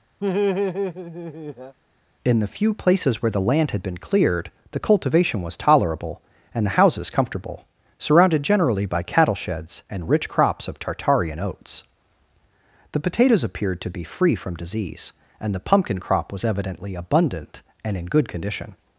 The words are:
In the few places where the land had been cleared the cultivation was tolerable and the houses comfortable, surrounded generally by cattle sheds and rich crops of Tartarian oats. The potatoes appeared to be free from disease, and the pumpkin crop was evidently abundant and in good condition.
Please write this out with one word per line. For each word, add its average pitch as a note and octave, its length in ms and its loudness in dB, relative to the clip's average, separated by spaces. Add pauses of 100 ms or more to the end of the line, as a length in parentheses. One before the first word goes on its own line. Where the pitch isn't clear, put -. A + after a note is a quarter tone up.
(2250)
In A#2 140 4
the G#2 80 0
few G#3+ 260 0
places F3+ 480 2
where A#2 100 0
the G2+ 100 0
land C#3 300 2
had F#2+ 100 -2
been F2+ 160 -6
cleared F#2 540 0 (200)
the C3+ 80 -6
cultivation E3+ 640 2
was E2 140 -4
tolerable E2+ 680 2 (320)
and A2+ 120 0
the F#2+ 120 0
houses F3 320 4
comfortable, - 560 -4 (320)
surrounded D#3+ 460 4
generally C#3 420 2
by F2 180 -2
cattle C#3+ 320 2
sheds D#2+ 540 -6
and F2+ 200 -6
rich D#3 180 0
crops - 400 0
of - 120 -10
Tartarian F2 600 -2
oats. - 440 -6 (1080)
The - 80 -2
potatoes G#3 440 4
appeared F#2+ 380 -2
to - 80 -4
be F2 140 -6
free E3 320 2
from F2+ 220 -8
disease, F2 540 -6 (280)
and G#2 160 -2
the F#2 40 -4
pumpkin G2 400 2
crop F2+ 320 0
was G2 120 -6
evidently G2 500 -4
abundant F2+ 680 -2 (240)
and G#2+ 100 -2
in F2 100 -4
good D3 220 0
condition. F#2+ 480 -6 (240)